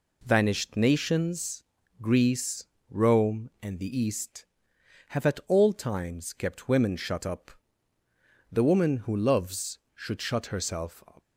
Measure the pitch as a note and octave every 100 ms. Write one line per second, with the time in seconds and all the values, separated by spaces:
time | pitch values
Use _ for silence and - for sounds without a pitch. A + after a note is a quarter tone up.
0 | _ _ A#2+ A2+ G#2 G2 - G#2+ A#2 D3
1 | - E3 E3 F3 - - _ _ _ _
2 | A2 B2+ B2 B2+ - - - _ _ F#2+
3 | A2+ A2+ G#2+ A2 A#2 _ G#2 F2+ F#2+ B2+
4 | A2 G#2 - - _ _ _ _ _ -
5 | _ C#3+ D3 - - F#3+ G#3 G3+ - F#2+
6 | F2 F2 - - F#2 - - C3 G#2+ F2+
7 | - F2 F#2 F2 - - _ _ _ _
8 | _ _ _ _ _ A2+ B2+ F#3+ E3 C3+
9 | G#2+ G#2 A2+ B2+ F2+ F#2 - - _ -
10 | - G2+ - A#2 - G2 - E2+ E2 -
11 | - - _